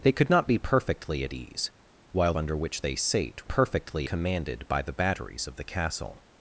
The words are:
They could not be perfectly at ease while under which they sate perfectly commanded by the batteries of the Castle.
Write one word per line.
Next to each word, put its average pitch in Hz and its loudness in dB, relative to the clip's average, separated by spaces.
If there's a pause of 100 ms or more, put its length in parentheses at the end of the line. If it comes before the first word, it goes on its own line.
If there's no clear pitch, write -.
They 135 8
could 139 2
not 180 6
be 117 6
perfectly 82 0
at 67 -4
ease - -8 (400)
while 87 4
under 78 0
which 78 -4
they 69 -2
sate - -2
perfectly - 0
commanded 82 -2
by 69 0
the 73 -6
batteries 87 -4
of - -14
the 71 -10
Castle. - -6 (160)